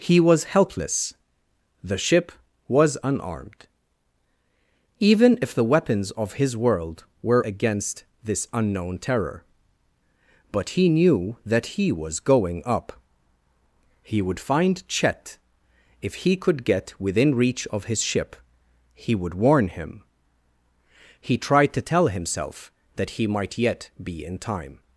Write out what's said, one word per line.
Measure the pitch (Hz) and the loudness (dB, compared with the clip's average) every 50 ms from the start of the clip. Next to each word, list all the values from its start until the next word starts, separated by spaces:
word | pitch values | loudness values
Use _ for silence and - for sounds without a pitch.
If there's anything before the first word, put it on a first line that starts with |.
He | - - 175 175 | 2 6 6 6
was | 165 170 165 156 - | 8 6 4 4 2
helpless; | - - 196 196 - - - 76 - - - - - - _ _ _ _ _ _ _ _ _ _ _ _ _ - | 0 2 2 2 2 0 -8 -6 -6 -4 -6 -6 -8 -10 _ _ _ _ _ _ _ _ _ _ _ _ _ -6
the | 92 98 95 | -6 -6 -4
ship | - - 170 175 175 - - _ _ _ _ _ _ | 0 2 2 2 2 0 -20 _ _ _ _ _ _
was | - 117 139 160 156 131 - - | 0 4 4 4 4 2 -2 -2
unarmed, | 131 139 - - 90 82 67 - 101 _ _ - _ _ _ _ _ _ _ _ _ _ _ _ _ _ _ _ _ _ _ _ _ _ _ _ _ _ | -2 -2 -2 -4 -8 -10 -12 -14 -18 _ _ -20 _ _ _ _ _ _ _ _ _ _ _ _ _ _ _ _ _ _ _ _ _ _ _ _ _ _
even | _ 208 208 220 208 240 247 226 - - | _ 4 4 6 8 8 6 6 4 0
if | - - | -4 -2
the | 131 117 113 | -2 2 2
weapons | 143 160 160 - 117 101 98 95 - | 2 2 2 0 -2 -2 -2 -4 -6
of | - 110 101 - - | -6 -6 -6 -2 -2
his | 139 135 120 | -2 -2 -2
world | 110 117 123 107 87 82 82 82 - - _ _ _ | 0 0 0 0 0 -4 -10 -12 -14 -20 _ _ _
were | - 107 120 123 | 0 2 2 2
against | - 113 98 98 123 113 104 101 101 - - - _ _ _ _ | 2 0 -4 -2 -2 0 0 -2 -4 -6 -10 -12 _ _ _ _
this | - 104 101 - - _ | -6 -6 -4 -4 -6 _
unknown | - 117 110 104 98 92 87 90 90 87 | -4 -2 0 0 -2 -2 -4 -6 -8 -8
terror; | - - 131 113 90 69 - - _ _ _ _ _ _ _ _ _ _ _ _ _ _ _ _ _ _ _ _ _ _ | -4 -4 -2 -2 -2 -4 -8 -14 _ _ _ _ _ _ _ _ _ _ _ _ _ _ _ _ _ _ _ _ _ _
but | - 101 - - - 180 | -6 -4 -4 -2 0 2
he | 185 175 | 4 4
knew | 156 160 175 185 147 92 87 104 - _ _ | 4 6 6 4 4 4 0 -4 -8 _ _
that | 101 110 117 - - - | 0 0 0 0 -2 -4
he | - 202 180 | -2 -2 -2
was | 110 80 76 80 80 - | -2 -2 -6 -8 -8 -6
going | _ - 135 127 98 85 85 85 - | _ 4 4 4 4 0 -4 -6 -4
up. | 123 117 90 - - - - _ _ _ _ _ _ _ _ _ _ _ _ _ _ _ _ _ _ _ _ | -2 -2 -2 -4 -8 -20 -20 _ _ _ _ _ _ _ _ _ _ _ _ _ _ _ _ _ _ _ _
He | _ - 110 104 | _ -4 -2 -2
would | 95 92 92 - | 0 -2 -4 -6
find | - - 135 151 180 185 185 180 - | -2 -2 0 2 2 0 0 -2 -6
Chet | _ - - - 120 - - _ - - _ _ _ _ _ _ _ _ _ _ _ _ _ | _ -6 -2 -2 -2 -2 -4 _ -20 -20 _ _ _ _ _ _ _ _ _ _ _ _ _
if | - 101 - - | -10 -10 -10 -2
he | - 180 190 | 0 0 0
could | 185 - 190 165 139 | 2 0 -2 -2 0
get | 120 - 98 95 - - - _ | 0 0 0 0 -2 -8 -12 _
within | 95 98 90 110 135 151 135 | -4 0 2 4 2 4 4
reach | 120 123 127 123 - - | 2 2 0 0 -4 -8
of | - - 104 - | -6 -8 -8 -4
his | - 113 - | -4 -4 -4
ship; | - - - 92 80 _ - - _ _ _ _ _ _ _ _ _ _ _ | -4 -2 -2 -2 -4 _ -12 -20 _ _ _ _ _ _ _ _ _ _ _
he | - - - | -10 -4 -2
would | 117 95 87 87 85 | -2 -2 -2 -6 -4
warn | 90 110 135 156 143 107 | 0 2 4 4 4 2
him... | 87 - 90 78 80 80 101 _ _ _ _ _ _ _ _ _ _ _ _ _ _ _ _ _ _ _ _ - - _ _ | 0 -4 -10 -12 -12 -14 -18 _ _ _ _ _ _ _ _ _ _ _ _ _ _ _ _ _ _ _ _ -20 -20 _ _
He | _ - 127 | _ -4 -4
tried | 113 - - 139 143 147 143 | -2 0 2 4 4 4 2
to | - 131 | 0 -6
tell | - - 160 175 180 | -4 0 0 0 0
himself | 123 90 95 87 - - - 76 69 - - - - _ _ _ _ _ | 0 -2 -4 -6 -6 -6 -6 -8 -8 -10 -16 -20 -20 _ _ _ _ _
that | - 98 - - - | -6 -6 -6 -4 -4
he | 113 | -2
might | 104 104 101 98 95 - - | -2 0 -2 -4 -4 -4 -2
yet | 117 113 98 - - - _ - | -2 -2 -2 -4 -12 -20 _ -12
be | 95 95 87 80 73 | -10 -10 -10 -10 -10
in | 80 92 92 | -10 -10 -10
time. | - - 104 90 73 67 69 - _ _ _ | -6 -6 -6 -6 -8 -12 -18 -20 _ _ _